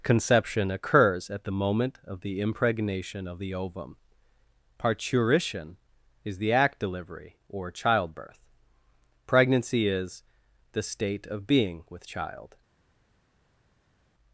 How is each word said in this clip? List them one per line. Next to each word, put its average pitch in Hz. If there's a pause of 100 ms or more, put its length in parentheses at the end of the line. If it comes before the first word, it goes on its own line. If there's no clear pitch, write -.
Conception 110
occurs 95
at 101
the 101
moment 101
of 90
the 98
impregnation 104
of 87
the 95
ovum; 90 (800)
parturition 113 (480)
is 98
the 107
act 135
delivery, 85 (100)
or 90
childbirth. 92 (800)
Pregnancy 127
is 92 (500)
"the 107
state 101
of 101
being 98
with 87
child." - (1800)